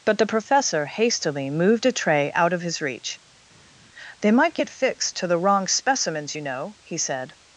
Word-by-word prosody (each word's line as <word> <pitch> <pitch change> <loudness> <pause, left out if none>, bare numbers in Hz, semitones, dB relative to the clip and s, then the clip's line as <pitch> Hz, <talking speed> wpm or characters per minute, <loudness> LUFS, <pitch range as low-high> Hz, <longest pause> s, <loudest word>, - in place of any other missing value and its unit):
But 215 -1 +2
the 220 - +4
Professor 220 - +1
hastily 160 - -1
moved 205 - +2
a 255 - +5
tray 150 -10 +1
out 170 0 +3
of 180 - -2
his 170 -2 -4
reach." 130 -7 -5 1.0
They 210 - +4
might 310 +7 +5
get 300 -1 -3
fixed 260 - -1
to 185 - -3
the 175 -1 +2
wrong 195 +1 +2
Specimens, 170 - 0
you 155 - -7
know!" 145 +9 -8
he 175 - -12
said. 130 -5 -3
180 Hz, 180 wpm, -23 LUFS, 150-225 Hz, 1.0 s, a